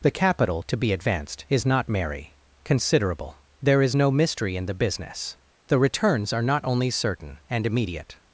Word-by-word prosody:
The 150 Hz, -, +4 dB
capital 150 Hz, -, +1 dB
to -, -, -3 dB
be 115 Hz, -4 st, 0 dB
advanced 80 Hz, -6 st, -3 dB
is 135 Hz, -2 st, +1 dB
not 130 Hz, -1 st, +2 dB
merry 75 Hz, -9 st, -4 dB, 0.3 s
considerable. -, -, +1 dB, 0.2 s
There 140 Hz, 0 st, +5 dB
is 135 Hz, 0 st, +2 dB
no 140 Hz, 0 st, +4 dB
mystery 135 Hz, -, +1 dB
in 90 Hz, 0 st, -5 dB
the 100 Hz, -, -4 dB
business. 95 Hz, -, -4 dB, 0.3 s
The 140 Hz, -, +4 dB
returns 140 Hz, -, +2 dB
are 115 Hz, -, -1 dB
not 140 Hz, +4 st, +1 dB
only 125 Hz, 0 st, 0 dB
certain 85 Hz, -, -3 dB
and 115 Hz, -2 st, -1 dB
immediate. 105 Hz, -, -3 dB
115 Hz, 175 wpm, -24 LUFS, 90-135 Hz, 0.3 s, There